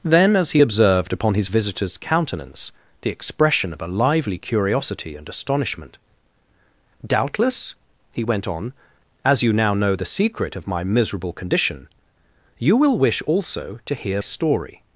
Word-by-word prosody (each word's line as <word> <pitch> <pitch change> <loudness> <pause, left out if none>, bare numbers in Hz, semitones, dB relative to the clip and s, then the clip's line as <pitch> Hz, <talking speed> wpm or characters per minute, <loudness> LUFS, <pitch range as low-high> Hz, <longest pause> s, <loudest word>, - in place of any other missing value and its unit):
Then 175 +5 +6
as 180 -5 +4
he 150 - +5
observed 100 - +4
upon 110 -2 0
his 100 -1 +2
visitor's 100 -3 -1
countenance 155 - -2 0.3
the - - -2
expression 150 - +1
of 75 - -16
a 85 - -6
lively 120 - 0
curiosity 100 -7 -2
and 75 0 -15
astonishment, 140 -3 -3 1.1
"Doubtless," 230 - 0 0.4
he 115 - -4
went 110 -4 -2
on, 110 +11 -6 0.5
"as 135 -3 +4
you 115 -2 +3
now 110 -1 +2
know 100 -1 +1
the - - -6
secret 220 +3 -1
of - - -10
my 90 -2 -3
miserable 100 -4 -1
condition 90 -7 -1 0.7
you 170 - +4
will 275 -3 +4
wish 125 -4 +3
also 155 - -2
to 145 - -3
hear 100 -3 -4
story." 100 - -2
110 Hz, 150 wpm, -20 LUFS, 95-150 Hz, 1.1 s, Then